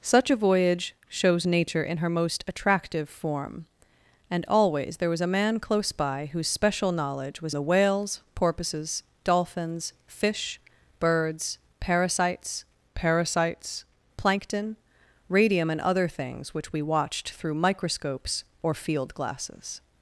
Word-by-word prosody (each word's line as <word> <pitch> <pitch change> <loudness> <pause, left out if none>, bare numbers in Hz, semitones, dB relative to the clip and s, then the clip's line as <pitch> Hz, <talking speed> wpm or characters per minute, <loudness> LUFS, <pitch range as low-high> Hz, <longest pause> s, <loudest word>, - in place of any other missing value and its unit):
Such 245 +3 +6
a 275 - +6
voyage 185 -4 +3 0.2
shows 180 -2 +3
Nature 170 -2 +2
in 170 +1 -3
her 170 +2 0
most 170 -1 0
attractive 175 -6 +1
form, 155 +2 -6 0.6
and 175 -1 -2
always 175 -10 +3
there 170 0 0
was 170 +1 -1
a 175 - +1
man 205 +5 +2
close 210 -1 +1
by 145 0 -3
whose 165 -3 -1
special 205 -2 +2
knowledge 140 -3 -4
was 160 -2 -4
the 145 - -2
whales, 195 +5 +3
porpoises, 165 -3 -1 0.2
dolphins, 175 -2 0
fish, 220 - -2 0.4
birds, 160 -1 +1 0.2
parasites 180 0 +1 0.3
parasites, 165 0 0 0.3
plankton, 205 +2 0 0.5
radium 190 -4 +5
and 160 -1 -1
other 185 0 +2
things 140 -2 -8
which 155 0 -7
we 155 - -1
watched 150 0 -1
through 160 -2 -5
microscopes 165 -5 -1 0.2
or 160 -2 +1
field 150 -6 -3
glasses. - - -7
170 Hz, 130 wpm, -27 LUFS, 160-190 Hz, 0.6 s, Such